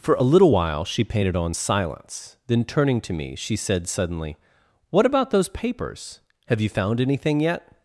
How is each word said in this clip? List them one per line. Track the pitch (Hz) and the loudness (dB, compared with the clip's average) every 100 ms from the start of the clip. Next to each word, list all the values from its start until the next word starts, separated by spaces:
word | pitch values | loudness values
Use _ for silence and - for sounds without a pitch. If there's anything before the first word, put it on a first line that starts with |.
For | - | 2
a | 143 | 2
little | 127 175 185 | 6 6 6
while | 98 85 76 85 | 6 2 -2 -4
she | - | -4
painted | 113 107 95 87 | -2 0 0 0
on | 85 | -2
silence: | 85 - 101 85 60 - - - _ - | -4 -2 0 -2 -8 -14 -18 -18 _ -2
then | 117 | -2
turning | 117 - 143 120 | 0 0 2 0
to | - | -2
me | 85 67 67 | -6 -6 -10
she | - | -6
said | 107 - 92 87 | -6 -2 -2 -2
suddenly: | - 82 85 78 76 _ _ _ _ _ | -4 -4 -4 -8 -10 _ _ _ _ _
"What | 175 | 0
about | 240 277 262 | 2 0 2
those | 202 185 | 0 0
papers? | - 240 - 64 - - - _ _ _ | -4 -8 -6 -10 -10 -16 -20 _ _ _
Have | 113 | -2
you | 107 | 0
found | - 98 120 | 0 -2 0
anything | 135 139 156 147 | 0 0 0 0
yet?" | 160 175 - _ | 0 -2 -10 _